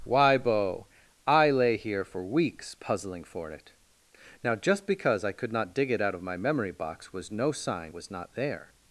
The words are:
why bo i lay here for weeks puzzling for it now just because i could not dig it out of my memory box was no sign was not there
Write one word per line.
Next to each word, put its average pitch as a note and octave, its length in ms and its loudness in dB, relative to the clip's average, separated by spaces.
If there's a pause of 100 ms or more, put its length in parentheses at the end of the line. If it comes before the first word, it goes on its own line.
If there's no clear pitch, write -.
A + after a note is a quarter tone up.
why C3+ 340 6
bo G#2 500 0 (400)
i D3+ 240 6
lay B2 260 4
here G2 260 -4
for F#2 200 -8
weeks C3 520 0
puzzling F#2 480 -4
for D#2+ 280 -10
it - 220 -16 (680)
now A#2+ 120 2
just G3 320 0
because C3 360 2
i G2+ 80 0
could A2 220 -6
not G#2+ 220 -2
dig C3+ 160 0
it G#2 100 2
out G2+ 140 0
of F2 80 -10
my F2+ 140 -6
memory A2 340 -2
box D#2+ 420 -10
was F#2 180 -10
no A#2+ 200 0
sign E2+ 420 -6
was F2 180 -14
not F2 260 -12
there A#2+ 380 -6 (180)